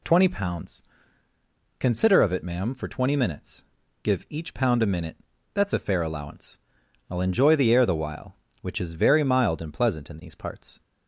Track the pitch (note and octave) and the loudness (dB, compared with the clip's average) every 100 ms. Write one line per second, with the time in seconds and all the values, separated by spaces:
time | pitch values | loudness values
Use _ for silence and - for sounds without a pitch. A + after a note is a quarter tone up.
0 | - E3+ F#3+ F#3 F#2 E2+ - - _ _ | 4 4 4 2 -4 -4 -8 -12 _ _
1 | _ _ _ _ _ _ _ _ B2+ A2+ | _ _ _ _ _ _ _ _ -2 2
2 | A3 F#3 G2+ F2 E2+ F2 G#2 C3+ F#2+ - | 4 6 4 2 -2 -2 -4 -4 -8 -2
3 | B2+ C#3+ A2 D2+ - - _ _ _ _ | 0 2 0 -2 -10 -12 _ _ _ _
4 | - F#2+ - D3+ E3 - B2+ A#2+ G#2+ F2+ | -2 -2 -2 -8 -8 -2 0 2 2 0
5 | E2 - _ _ _ - - A2 - F2+ | -4 -10 _ _ _ -4 -2 -2 0 0
6 | D#2+ D2+ D2 F2+ - - _ _ _ _ | 0 -4 -8 -10 -14 -14 _ _ _ _
7 | _ F2+ F#2 F#2 C#3+ D#3 A#2+ A#2+ A2 D#2+ | _ -2 0 2 4 4 4 4 4 0
8 | D2+ D2+ - - _ _ F#2 - F2 E2 | -2 -6 -14 -20 _ _ -8 -4 -6 0
9 | A2 D3+ C#3 B2+ A2 D#2+ D#2+ - A#2+ D#2 | 2 4 2 2 2 0 -6 0 0 0
10 | C#2+ D#2 E2 - F2 - - - _ _ | -8 -12 -12 -10 -10 -8 -12 -14 _ _